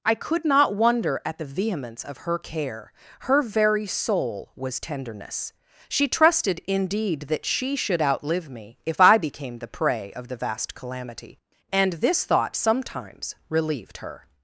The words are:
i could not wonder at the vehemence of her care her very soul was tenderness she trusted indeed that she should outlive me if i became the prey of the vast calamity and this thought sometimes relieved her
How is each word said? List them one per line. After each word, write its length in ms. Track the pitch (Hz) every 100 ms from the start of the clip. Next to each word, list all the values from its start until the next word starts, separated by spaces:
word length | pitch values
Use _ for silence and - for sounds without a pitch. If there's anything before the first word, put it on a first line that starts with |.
i 120 | -
could 300 | 226 - 330
not 300 | 320 277 294
wonder 460 | 202 233 240 175 135
at 140 | 156 -
the 80 | 143
vehemence 580 | 139 220 165 123 113 -
of 120 | 143
her 200 | 170 170
care 560 | - 160 143 110 110 _ - -
her 200 | - 277
very 440 | 240 214 214 214 208
soul 640 | - - 190 127 101 - -
was 240 | 131 -
tenderness 720 | - 139 123 107 82 - - _ _ _ -
she 200 | - 277
trusted 540 | - 311 330 202 170 -
indeed 580 | 196 185 208 220 147
that 220 | 135 156 -
she 300 | - 262 277
should 260 | - 170
outlive 480 | 143 135 143 175 160
me 280 | 120 107 - -
if 140 | 156
i 180 | 185 214
became 400 | 156 - 135 120
the 100 | -
prey 460 | - 151 120 101
of 140 | - 120
the 80 | 123
vast 380 | 120 107 -
calamity 640 | - 123 127 123 117 - - _ _ _
and 220 | 190 196
this 300 | 165 233 -
thought 320 | - 147 113 -
sometimes 800 | 220 247 254 131 101 - - - _
relieved 480 | 160 156 139 95 -
her 320 | 85 73 _ _